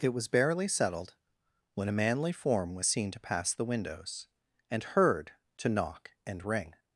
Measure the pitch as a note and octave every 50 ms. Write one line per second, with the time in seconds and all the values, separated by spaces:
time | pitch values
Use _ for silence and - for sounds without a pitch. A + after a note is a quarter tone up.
0 | - C3 A#2+ B2 A2+ - - B2 C3 D#3 E3+ F3+ F#3+ G3 - - A#2+ F#2+ F2 E2
1 | F#2 - - _ _ _ _ _ _ _ _ _ _ _ _ G2+ G2 G2+ G2+ G#2+
2 | G#2+ A2+ A#2+ C3+ D#3 E3+ E3+ - - C#3+ A#2+ G2+ F2+ F2 F2+ F#2 F#2 - - A#2+
3 | G#2+ G2+ - - - - G2+ F2 F2 - - - A#2 A#2 A#2+ A#2 F#2+ E2+ D#2+ E2+
4 | - - - - - _ _ _ _ _ _ _ _ _ A#2+ A2 - - - F#3+
5 | F#3+ D#3 G2 D#2 D2+ - - _ _ _ _ - - B2 A2 G2+ F2 D#2+ E2 -
6 | _ - _ _ _ - G2 F2+ F2+ G#2 A2 G#2+ F2+ E2 D#2+ _ _ _ _